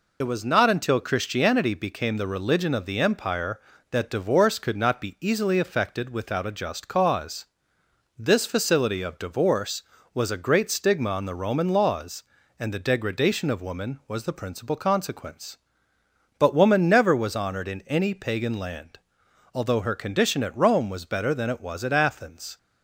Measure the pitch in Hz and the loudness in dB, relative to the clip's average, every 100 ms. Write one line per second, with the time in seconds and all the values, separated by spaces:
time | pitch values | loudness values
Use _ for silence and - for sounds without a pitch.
0 | _ _ 127 120 113 175 233 190 - 127 | _ _ -4 -4 2 4 4 2 2 0
1 | - 127 - 127 180 247 131 101 104 - | 2 -2 0 2 2 4 0 -2 -6 -2
2 | 117 107 98 95 101 170 175 123 95 98 | -2 -2 -2 -2 0 0 0 -2 -2 0
3 | 185 214 95 87 87 107 _ - _ 123 | 0 0 -4 -4 -4 -8 _ -20 _ -4
4 | - 113 95 147 214 - - 104 117 - | -2 -4 2 4 4 2 -4 0 0 0
5 | 101 - 190 220 202 185 175 120 98 - | -8 -6 -4 -2 0 0 0 -2 -2 -4
6 | 120 117 - 95 95 104 85 82 - 180 | -6 -8 -4 -4 -4 -6 -8 -8 -2 2
7 | 185 104 76 - - _ _ _ _ _ | 2 0 -4 -14 -14 _ _ _ _ _
8 | _ - 113 226 - 226 - 160 120 98 | _ -6 2 2 2 -2 2 2 2 0
9 | 90 82 90 98 180 110 104 - _ _ | -4 -6 -6 0 2 2 -2 -10 _ _
10 | _ 123 110 101 117 165 220 - 196 190 | _ -4 -2 -2 2 2 2 -2 0 0
11 | 110 95 95 87 95 135 180 190 202 87 | 0 -2 -4 -4 -2 -2 0 2 2 0
12 | 85 - _ _ _ _ 113 101 95 127 | -8 -16 _ _ _ _ -6 -4 0 0
13 | 107 92 160 - 160 101 92 90 107 139 | 0 0 0 2 -2 -2 -4 -6 -6 -10
14 | - 110 - - 98 90 120 151 190 196 | -8 -6 -6 -8 -10 -10 -6 -2 0 0
15 | - - 82 - - - _ _ _ _ | -2 -10 -14 -14 -18 -18 _ _ _ _
16 | _ _ _ _ 147 143 208 202 170 220 | _ _ _ _ 2 6 6 6 6 6
17 | 208 135 110 110 98 95 92 95 - 151 | 6 2 2 0 -2 -2 -4 -8 -2 -2
18 | 196 190 - 113 117 110 90 80 80 - | 0 -4 -4 -2 -2 -2 -4 -8 -12 -20
19 | _ _ _ _ _ 131 120 117 101 104 | _ _ _ _ _ -4 0 0 0 -4
20 | - 104 226 147 104 117 196 208 107 92 | -2 0 2 0 -2 2 4 4 0 -6
21 | 82 101 113 151 117 123 90 85 123 147 | -4 -2 -2 -2 -2 -4 -6 -6 0 2
22 | 151 - 78 80 - - _ _ | 2 0 -16 -14 -16 -16 _ _